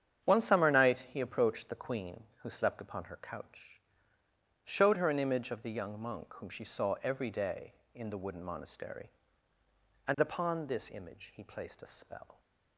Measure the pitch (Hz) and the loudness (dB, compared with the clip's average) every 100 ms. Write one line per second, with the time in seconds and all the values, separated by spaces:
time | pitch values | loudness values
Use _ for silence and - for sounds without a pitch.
0 | _ _ - 214 220 190 160 139 127 120 | _ _ 4 4 6 6 8 10 8 6
1 | - 143 123 - 117 - - - - 117 | -4 -6 -2 4 2 2 -10 -12 -6 -6
2 | 90 - 113 _ 110 - 107 - 98 98 | -6 -12 -18 _ -12 0 0 0 -10 -10
3 | 87 85 - 110 - - - - _ _ | -10 -14 -12 -12 -12 -18 -20 -20 _ _
4 | _ _ _ _ _ _ - - 202 190 | _ _ _ _ _ _ -12 4 6 6
5 | 175 143 135 127 117 110 117 110 101 104 | 2 2 0 0 -2 -8 -6 -4 -6 -6
6 | 117 95 - - 95 - 110 - 101 95 | -8 -8 -10 -14 -12 -12 -12 -2 -2 0
7 | 127 135 127 104 98 85 - _ _ 120 | -4 -4 -4 -2 -2 -4 -10 _ _ -10
8 | 110 98 95 87 90 80 69 - - - | -8 -6 -6 -8 -8 -8 -10 -14 -12 -12
9 | - _ _ _ _ _ _ _ _ _ | -14 _ _ _ _ _ _ _ _ _
10 | - 143 147 - 170 165 143 117 - 104 | -4 0 0 0 -2 -2 -4 -6 -6 -12
11 | 87 - - - 101 - 90 - - - | -14 -16 -18 -18 -12 -10 -10 -12 -18 -18
12 | - - - - _ _ _ | -16 -16 -18 -20 _ _ _